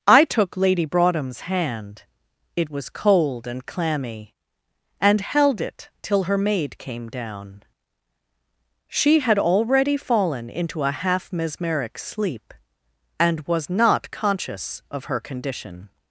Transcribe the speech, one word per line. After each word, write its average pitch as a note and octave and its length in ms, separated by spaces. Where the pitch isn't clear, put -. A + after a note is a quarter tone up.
I C4 180
took - 320
Lady F#3 280
Broadhem's D#3+ 560
hand A#2+ 600
it E3 140
was C#3+ 200
cold D3+ 580
and B2 180
clammy C3+ 680
and G3+ 220
held C#4+ 400
it - 280
till G3 220
her G3 140
maid G3 400
came A#2+ 320
down. G2+ 540
She D#4 320
had A#3 200
already C4 580
fallen E3 520
into E3 340
a C#3 80
half F3+ 400
mesmeric E3 680
sleep, - 560
and E3 280
was E3 220
not F#3+ 420
conscious - 720
of C#3 140
her B2+ 140
condition. A#2 720